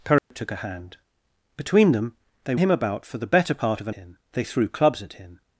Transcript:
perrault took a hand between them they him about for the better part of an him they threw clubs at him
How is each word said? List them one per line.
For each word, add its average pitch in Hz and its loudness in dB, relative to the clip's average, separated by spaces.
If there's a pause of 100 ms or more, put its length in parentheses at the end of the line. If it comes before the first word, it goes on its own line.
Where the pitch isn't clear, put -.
perrault - 0
took - -10
a 101 -8
hand 90 -12 (580)
between 196 4
them 117 -2 (300)
they 131 -2
him 185 2
about 107 -2
for - -12
the 113 -6
better 175 2
part 110 -2
of 101 -10
an 107 -6
him 87 -16 (140)
they 120 -4
threw 113 0
clubs - 0
at - -16
him 87 -20 (180)